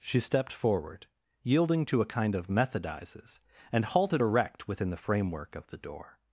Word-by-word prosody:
She 125 - +1
stepped 130 +3 0
forward, - - -2 0.4
yielding 160 +4 +3
to 130 -4 +2
a 110 - -1
kind 110 -3 -1
of 90 -2 -4
methodizes, 125 +7 -3 0.3
and 115 -1 +2
halted 170 - +3
erect 115 -1 +1
within 95 -2 -3
the 85 - -8
framework 95 -8 -2
of - - -14
the - - -14
door. - - -14
115 Hz, 170 wpm, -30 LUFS, 100-130 Hz, 0.4 s, yielding